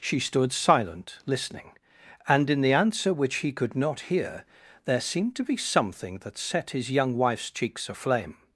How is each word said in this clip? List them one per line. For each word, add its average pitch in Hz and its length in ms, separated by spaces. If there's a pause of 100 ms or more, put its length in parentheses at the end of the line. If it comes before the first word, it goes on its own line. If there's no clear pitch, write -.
She - 180
stood 127 320
silent, 95 760
listening. - 460 (540)
And, 143 220
in 143 120
the 131 120
answer 196 400
which 143 240
he 147 140
could 127 240
not 139 340
hear, 101 360 (400)
there 123 160
seemed 214 340
to 262 80
be 254 140
something 95 640
that - 200
set - 320
his 123 180
young 131 260
wife's 120 360
cheeks - 360
aflame. 104 500 (180)